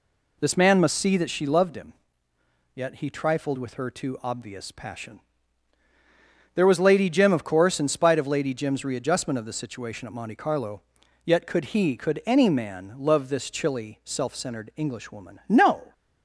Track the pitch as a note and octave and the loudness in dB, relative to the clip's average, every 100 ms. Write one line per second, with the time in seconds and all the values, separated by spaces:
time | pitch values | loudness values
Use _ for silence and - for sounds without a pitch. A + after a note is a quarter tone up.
0 | _ _ _ _ D3 - F#3 F#3+ D#3 - | _ _ _ _ -2 4 6 6 4 2
1 | G3 F#3+ D#3 - D3 D#3+ F3+ A2+ D#2 _ | 0 0 -2 -4 0 2 0 -6 -16 _
2 | _ _ _ _ _ _ _ - B2+ - | _ _ _ _ _ _ _ -10 -10 -8
3 | C#3+ - D#3 D#3+ - C3 A#2+ - B2+ - | -10 -4 -2 -2 -2 -6 -8 -8 -10 -8
4 | C#3 B2+ B2 B2 A2 G2 - - A2+ F#2 | -8 -8 -8 -8 -10 -14 -16 -14 -14 -14
5 | - G#2+ _ _ _ _ _ _ _ _ | -16 -20 _ _ _ _ _ _ _ _
6 | _ _ _ _ _ - F#3 E3+ F#3+ G3 | _ _ _ _ _ 2 4 6 6 4
7 | F#3+ D#3+ G3+ E3 - D#3+ F3+ - C#3+ - | 4 4 4 4 2 2 2 2 -4 2
8 | E3+ D#3+ C#3 C#3+ C#3 B2 C#3 C3+ C#3 B2+ | 4 4 0 -2 -2 -4 -2 -2 -4 -4
9 | B2+ F3+ - C3 A2 - A#2 - A#2 G#2+ | -2 -2 -2 -6 -6 -12 -12 -10 -10 -10
10 | A#2 A#2+ A2+ G#2 D#3 D3+ G#2+ G2+ _ _ | -12 -10 -12 -8 -4 -4 -4 -10 _ _
11 | _ _ - E3+ - F3 D3 G#3+ F3 A#2 | _ _ 2 2 2 -4 -2 0 0 0
12 | - D3+ - C4 A#3+ C3+ G#2+ F#2 G2 B2+ | -4 -4 2 4 4 2 -2 -12 -14 -6
13 | C#3 D3+ C3 C#3 - - D#3+ C3 G#2+ A2 | 2 2 2 -6 -6 -4 -4 -4 -8 -16
14 | - - B2+ - C3 A2+ G#2+ - D3+ A2+ | -10 -6 -4 -6 -10 -10 -12 -6 -6 -6
15 | - G#2+ F#2 G#2 - A#3 F#4+ - - _ | -12 -16 -18 -20 2 4 6 2 -8 _
16 | _ _ | _ _